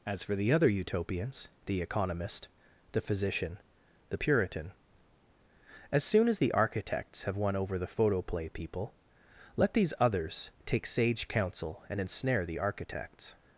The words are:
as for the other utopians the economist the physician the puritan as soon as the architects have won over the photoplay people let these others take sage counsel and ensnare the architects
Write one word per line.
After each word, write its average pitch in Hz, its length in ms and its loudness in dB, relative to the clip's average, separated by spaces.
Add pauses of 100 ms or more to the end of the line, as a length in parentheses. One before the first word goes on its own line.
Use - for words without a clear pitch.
as 101 180 -4
for 104 120 -2
the 101 160 2
other 160 180 6
utopians 95 760 -2 (200)
the 95 140 0
economist 85 680 -4 (420)
the 110 100 0
physician 95 580 -2 (500)
the - 80 -4
puritan 98 580 0 (1200)
as 147 140 2
soon 226 240 6
as 220 100 2
the 127 140 2
architects - 680 0
have 98 140 -2
won 101 180 0
over 95 240 -2
the 87 80 -2
photoplay 90 600 0
people 90 480 -8 (600)
let 202 160 4
these 190 260 4
others 95 520 0 (160)
take - 180 0
sage 117 440 2
counsel 87 600 -2
and 101 100 -2
ensnare 101 460 0
the 82 140 -4
architects - 760 -6 (220)